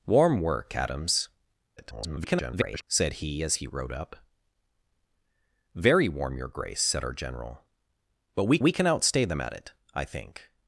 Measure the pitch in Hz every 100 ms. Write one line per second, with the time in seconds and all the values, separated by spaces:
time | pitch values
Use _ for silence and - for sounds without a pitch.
0 | - 117 170 120 82 65 - - 65 67
1 | 82 - - _ _ _ _ - - -
2 | 85 76 85 175 62 90 - - - -
3 | 76 - 76 73 78 - 67 67 64 65
4 | - - _ _ _ _ _ _ _ _
5 | _ _ _ _ _ _ _ 85 98 175
6 | 120 71 67 65 64 69 50 50 - 73
7 | 62 - 64 60 60 62 _ _ _ _
8 | _ _ _ - 101 160 170 - 180 156
9 | - 139 110 76 60 52 - _ _ -
10 | 71 67 87 - - _